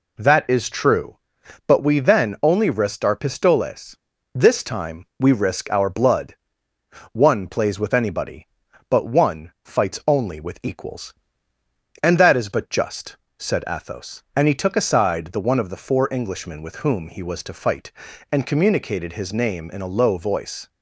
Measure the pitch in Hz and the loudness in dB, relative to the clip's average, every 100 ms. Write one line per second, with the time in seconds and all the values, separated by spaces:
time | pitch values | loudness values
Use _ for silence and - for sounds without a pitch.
0 | _ - 110 156 - 123 - - 143 101 | _ -2 2 4 4 0 0 0 2 2
1 | 64 _ _ _ - - - 143 143 147 | -2 _ _ _ -20 -16 2 4 4 2
2 | 131 208 110 - 156 190 214 107 104 - | 4 4 2 0 2 2 0 0 -2 0
3 | 104 104 139 - 185 147 76 - - - | 0 0 -4 2 2 4 0 -8 -20 -20
4 | _ _ _ 123 185 247 - 107 82 80 | _ _ _ 4 4 4 -8 -6 -6 -10
5 | - _ 131 117 98 - - 101 98 92 | -18 _ 4 4 2 -2 -2 0 0 2
6 | 127 92 71 _ _ _ _ _ _ - | 2 2 -4 _ _ _ _ _ _ -20
7 | - 110 147 113 90 - 107 95 104 123 | -14 4 4 4 -4 -2 -2 -2 -2 0
8 | 110 85 69 69 _ _ _ _ _ 120 | 0 -4 -8 -12 _ _ _ _ _ 0
9 | 87 131 135 80 82 _ - - 101 - | 2 2 2 -2 -14 _ -6 -2 -2 -2
10 | - 143 107 78 80 - 110 - - - | 0 0 0 -6 -10 -8 -10 -10 -12 -12
11 | - _ _ _ _ _ _ _ _ - | -16 _ _ _ _ _ _ _ _ -2
12 | 165 175 175 131 101 117 - - - - | 2 6 6 4 0 -4 -2 -4 -4 -8
13 | - - _ _ - 90 - 82 - 62 | -16 -20 _ _ -6 -4 -4 -8 -8 -14
14 | - - _ 139 151 139 196 220 - 135 | -14 -20 _ 0 2 2 0 0 2 2
15 | 98 85 85 101 101 131 95 95 - 131 | 2 -2 -4 -4 -2 -2 -2 -8 -2 0
16 | 131 131 107 90 - 76 80 - 151 107 | 0 -2 -4 -6 -8 -10 -12 -4 -2 -2
17 | 80 - 87 85 - - 120 71 - - | -6 -10 -8 -8 -10 -4 -2 -2 -10 -20
18 | - - _ 143 131 143 196 175 - 98 | -20 -20 _ -4 0 2 2 0 -2 -6
19 | 85 104 92 107 120 90 82 92 92 98 | -6 -8 -6 -2 -2 -4 -10 -8 -6 0
20 | 123 92 101 92 - - - _ | 2 0 -2 -4 -6 -16 -18 _